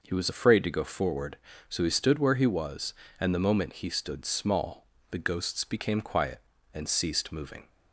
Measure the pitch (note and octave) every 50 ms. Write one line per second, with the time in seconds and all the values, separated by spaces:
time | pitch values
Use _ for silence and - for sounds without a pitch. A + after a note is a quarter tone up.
0 | _ - F#2+ F#2 F2+ - - - - B2 A#2 G2+ - F2+ - D#2+ D2 - - -
1 | G2 F2+ D2 C#2 C#2+ C#2+ - - _ - - - - _ - - F2 E2 - -
2 | - C3 C#3+ D3+ C#3+ C3 C3+ B2+ C3+ B2 F#2+ E2+ D#2 D2 C#2+ D#2+ - - - -
3 | - - - - - F#2 F2+ F2 F#2 G2+ G#2+ G2+ F2 - - - - F2+ - -
4 | - - D2 C#2 C2+ - - - - G#2 G2 F2 - F2+ - - _ _ _ _
5 | _ _ - F2+ E2 - E2+ E2+ - - - - - _ - G#2+ - - G#2+ G#2+
6 | - - - F2 D2 C2 B1+ - _ _ _ _ _ _ - D#2 D2+ - - -
7 | - E2 D2 - - - - D#2 D2 C#2 - - - _ _ _ _ _